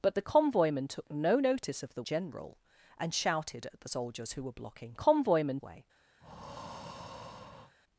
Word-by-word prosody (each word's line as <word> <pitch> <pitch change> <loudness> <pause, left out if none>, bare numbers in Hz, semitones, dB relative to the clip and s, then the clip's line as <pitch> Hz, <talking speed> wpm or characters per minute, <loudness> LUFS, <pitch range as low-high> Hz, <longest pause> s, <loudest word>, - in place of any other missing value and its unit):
But 195 - +2
the 200 - +1
convoyman 175 - +4
took 155 +3 -11
no 150 +7 +3
notice 260 - 0
of 140 - -11
the 125 - -8
"general" 155 +3 -6 0.4
and 165 0 -4
shouted 155 -7 -1
at - - -14
the 125 - -13
soldiers 120 -3 -6
who 140 - -9
were 130 -2 -8
blocking 115 0 -15
convoyman 170 - +4
way. - - -17
155 Hz, 145 wpm, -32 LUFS, 130-195 Hz, 0.4 s, convoyman